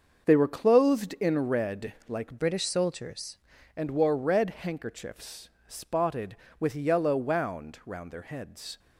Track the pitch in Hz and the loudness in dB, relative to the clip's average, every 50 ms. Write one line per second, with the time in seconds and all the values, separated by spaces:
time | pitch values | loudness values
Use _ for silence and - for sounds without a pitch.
0 | _ _ _ _ _ - 156 143 143 143 - - - 220 233 247 277 277 285 226 | _ _ _ _ _ 6 6 6 6 2 0 0 4 8 8 8 8 6 2 2
1 | 208 175 - - 202 170 156 151 135 123 131 120 113 101 101 95 98 104 - - | -2 -8 -6 -2 0 0 0 0 0 0 0 0 0 -2 -4 -6 -8 -12 -12 -14
2 | _ - 113 110 113 - 127 117 160 165 180 190 - - - 180 180 175 - - | _ -8 -6 -6 -6 -8 -6 -2 -2 -2 0 -2 -4 -2 0 0 0 0 -2 -6
3 | 120 - - - - - - _ _ _ - - - _ _ 160 156 143 135 151 | -12 -12 -12 -12 -14 -14 -14 _ _ _ -20 -20 -20 _ _ -6 -6 -4 2 2
4 | 160 151 151 135 127 151 180 214 226 185 - - - 180 165 151 - 117 - - | 4 4 2 0 2 2 2 2 2 0 -4 -8 -6 -6 -6 -6 -8 -10 -10 -10
5 | - - - - - - - - - - _ _ _ _ - - - _ - 160 | -12 -12 -12 -14 -18 -18 -16 -18 -20 -20 _ _ _ _ -18 -18 -8 _ 0 0
6 | 170 165 156 127 104 95 - - - - - _ 156 151 - 147 143 151 165 175 | 0 0 0 -4 -8 -8 -10 -18 -20 -20 -8 _ -2 -2 -2 0 2 2 2 4
7 | 160 151 139 135 123 127 160 170 147 107 92 80 76 78 80 - - 113 98 87 | 4 2 2 2 0 0 -2 0 -2 -4 -6 -8 -12 -14 -16 -16 -12 -12 -10 -10
8 | 87 87 85 85 87 - 151 139 107 82 85 - - - - _ _ _ _ | -10 -12 -12 -14 -12 -12 -12 -12 -12 -14 -16 -16 -14 -14 -14 _ _ _ _